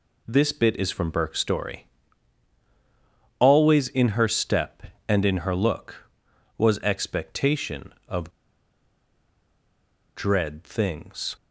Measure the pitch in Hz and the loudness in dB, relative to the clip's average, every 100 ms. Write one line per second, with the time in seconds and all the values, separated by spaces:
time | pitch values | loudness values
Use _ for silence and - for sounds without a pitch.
0 | _ _ - 123 147 - 113 104 95 - | _ _ 0 2 2 2 0 2 -4 -2
1 | 82 85 78 - - 90 - - _ _ | -2 -2 -2 -4 -2 -2 -4 -12 _ _
2 | _ _ _ _ _ _ _ _ _ _ | _ _ _ _ _ _ _ _ _ _
3 | _ _ _ _ 127 147 156 151 127 131 | _ _ _ _ 6 6 6 4 2 0
4 | 120 104 113 - - 95 76 _ - _ | 0 2 0 0 0 0 -2 _ -20 _
5 | - 104 98 92 87 90 107 - - - | 0 2 2 0 -2 0 0 -2 -10 -20
6 | _ _ _ _ _ - 110 104 104 98 | _ _ _ _ _ 0 0 2 -2 -4
7 | - 87 - - 139 147 - 73 - _ | -4 -6 -6 -4 -2 -2 -6 -10 -12 _
8 | _ 92 82 _ _ _ _ _ _ _ | _ -6 -6 _ _ _ _ _ _ _
9 | _ _ _ _ _ _ _ _ _ _ | _ _ _ _ _ _ _ _ _ _
10 | _ - 101 98 78 76 - - 98 76 | _ -6 0 0 0 -8 -8 -2 -2 -4
11 | - - - - _ | -12 -12 -12 -12 _